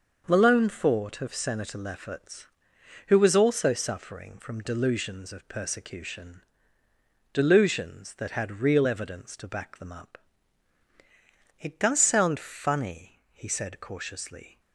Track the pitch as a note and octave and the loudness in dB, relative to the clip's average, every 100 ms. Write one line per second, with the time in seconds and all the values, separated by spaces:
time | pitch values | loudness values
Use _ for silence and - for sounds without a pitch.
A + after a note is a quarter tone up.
0 | _ _ - F3+ A#3 A#3+ A3 - D#3 A2 | _ _ 2 6 6 6 2 2 2 2
1 | G#2 - C3 - - A2 G2+ G2+ G2+ F#2 | -2 -8 -8 -6 -4 -4 -6 -8 -10 -10
2 | - F#2 _ - - _ _ _ - - | -10 -12 _ -20 -20 _ _ _ -20 -20
3 | - G3 G3 F#3+ A3+ - C#3+ A#2+ - G2 | 2 6 6 6 4 4 0 0 -4 -8
4 | - F2+ F#2+ G2 - A2+ G#2+ A#2 B2+ A#2 | -10 -14 -14 -16 -12 -8 -6 0 0 0
5 | - F#2+ F#2 G2 _ - F2+ - - F#2 | -4 -10 -12 -16 _ -10 -8 -8 -10 -12
6 | E2+ - F2 F2+ _ _ _ _ _ _ | -12 -14 -16 -20 _ _ _ _ _ _
7 | _ _ _ - C#3+ F#3+ G3 - E2+ F#2 | _ _ _ 0 6 6 6 0 -8 -12
8 | G2 - - - G#2+ G2+ C#3 D3 C3 A2 | -18 -10 -8 -6 -6 -2 2 4 2 -2
9 | G#2 F2+ - - G2 G#2 F2+ - F2+ E2+ | -8 -10 -14 -14 -10 -10 -10 -16 -16 -16
10 | E2+ - _ _ _ _ _ _ _ _ | -18 -20 _ _ _ _ _ _ _ _
11 | _ _ _ _ _ _ D3+ _ G#3+ C#4+ | _ _ _ _ _ _ -14 _ 0 2
12 | - A3 F3+ D3 - - - C#3+ G#2+ E2 | 4 4 4 0 -6 -4 0 0 -2 -8
13 | F2 _ _ _ G#2+ - G2+ - - F#2 | -18 _ _ _ -8 -6 -6 -10 -14 -12
14 | - - - - - _ _ | -10 -12 -14 -16 -20 _ _